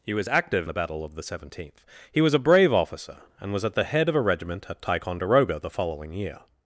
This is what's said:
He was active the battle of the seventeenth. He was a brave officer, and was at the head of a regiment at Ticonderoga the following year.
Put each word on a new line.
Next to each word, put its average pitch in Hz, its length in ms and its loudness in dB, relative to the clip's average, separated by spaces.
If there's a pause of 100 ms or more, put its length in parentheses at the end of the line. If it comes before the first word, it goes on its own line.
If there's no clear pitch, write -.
He 110 100 -6
was 104 160 -2
active 104 420 0
the 82 60 -8
battle 80 320 -4
of 76 100 -14
the 78 80 -10
seventeenth. 78 600 -12 (260)
He 156 100 2
was 160 120 4
a 143 100 2
brave 170 300 6
officer, 87 460 0 (200)
and 98 140 -6
was 98 100 -2
at 107 120 -4
the 107 100 2
head 156 240 0
of 156 80 0
a 143 40 2
regiment 87 480 -2
at - 120 -10
Ticonderoga 90 800 0
the 73 100 -8
following 78 400 -4
year. 92 280 -8 (260)